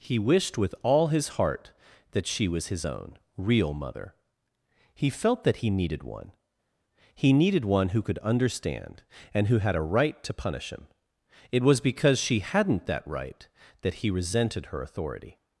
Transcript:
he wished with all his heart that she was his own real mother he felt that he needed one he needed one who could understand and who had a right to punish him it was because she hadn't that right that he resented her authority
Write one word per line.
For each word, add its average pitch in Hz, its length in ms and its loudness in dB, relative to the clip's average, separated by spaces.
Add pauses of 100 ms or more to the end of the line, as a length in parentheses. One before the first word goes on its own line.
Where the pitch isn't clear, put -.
he 123 140 -2
wished 135 400 2
with 98 240 0
all 151 280 2
his 151 300 -2
heart 80 340 -2 (360)
that 95 160 -2
she - 220 -2
was 85 200 -2
his 85 200 -4
own 55 340 -8 (160)
real 95 380 2
mother 65 420 -10 (800)
he 139 160 -2
felt 240 340 0
that 117 140 2
he 113 120 -2
needed 85 340 0
one 53 280 -14 (840)
he 135 180 4
needed 165 320 4
one 98 260 2
who 107 120 0
could - 160 -4
understand 104 840 -2 (280)
and 104 140 2
who 117 120 4
had 98 180 2
a 80 140 -2
right 131 340 0
to - 180 -8
punish - 300 -8
him - 160 -16 (640)
it 123 100 2
was 135 180 6
because 135 380 2
she 113 220 0
hadn't 185 460 0
that 76 200 -4
right 65 400 -10 (360)
that - 200 -2
he 107 80 2
resented 92 560 0
her 69 160 -8
authority 71 560 -10 (220)